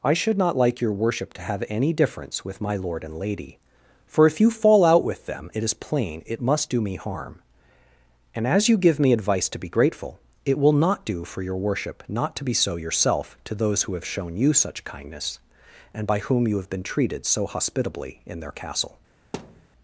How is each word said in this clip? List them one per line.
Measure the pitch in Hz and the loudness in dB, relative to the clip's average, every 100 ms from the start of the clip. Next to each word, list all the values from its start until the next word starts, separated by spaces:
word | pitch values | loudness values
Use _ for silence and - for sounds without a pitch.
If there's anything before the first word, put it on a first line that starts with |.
I | 127 | 0
should | 165 220 196 | 0 0 2
not | 180 147 | 2 4
like | 123 123 | 2 2
your | 113 | -2
worship | 101 113 - 95 | 2 0 -2 -8
to | - | -8
have | 90 101 113 | -6 -4 -4
any | 107 147 | 0 0
difference | 156 147 - 71 - | 2 0 0 -8 -8
with | 98 - | -8 -6
my | 104 | -4
lord | 101 92 82 | -2 -4 -6
and | 78 80 | -6 -6
lady; | 101 101 69 - _ _ _ _ _ | -4 -4 -8 -16 _ _ _ _ _
for | - | 6
if | 156 156 | 6 6
you | 220 | 2
fall | 220 214 214 | 6 6 8
out | 170 170 | 8 6
with | 117 92 - | 4 -6 -8
them | 67 - | -10 -6
it | 110 | -4
is | 110 | -4
plain | - - 151 95 80 | -4 -4 -2 -2 -6
it | - 113 | -8 -4
must | 120 151 - | 0 0 0
do | 120 | 0
me | 104 | 0
harm; | 92 107 95 - - _ _ _ _ _ _ _ _ _ | -4 -6 -8 -10 -14 _ _ _ _ _ _ _ _ _
and | 117 117 | -4 2
as | 175 208 | 2 4
you | 220 | 4
give | 170 147 | 4 4
me | 135 | 4
advice | 113 101 95 - | 4 2 0 -2
to | 90 | -6
be | 87 | -4
grateful | 110 139 - 67 - _ _ | 2 2 0 -12 -12 _ _
it | - 139 | -2 2
will | 143 | 4
not | 147 165 196 | 4 2 0
do | - 90 | -4 -6
for | 85 - | -8 -8
your | 92 92 | -6 -2
worship | 101 98 85 - - | -2 -2 -6 -10 -6
not | 107 151 - | -4 -4 -4
to | |
be | 131 | -4
so | 120 101 85 | -2 -2 -2
yourself | 82 - 139 80 - - | -4 0 2 0 -4 -16
to | - | -10
those | 104 110 101 | -2 0 0
who | - | -2
have | 90 | -6
shown | - - 87 | -6 -8 -6
you | 85 139 | 0 2
such | 143 - - | 4 0 -4
kindness, | - 76 73 78 - - _ _ - - - | -12 -14 -14 -10 -10 -10 _ _ -20 -20 -14
and | 110 104 | -8 -2
by | 104 | -2
whom | - 123 117 | 2 2 2
you | 101 | 0
have | 92 | -2
been | 95 | -6
treated | 92 - 120 71 | -4 -2 -2 -2
so | - - | -2 -2
hospitably | 101 - - - 98 78 67 - | -2 -4 -4 -2 -4 -6 -10 -12
in | - 85 | -12 -10
their | 73 | -10
castle. | - 82 - - - _ _ _ - - - _ _ | -10 -8 -6 -6 -10 _ _ _ -14 -14 -20 _ _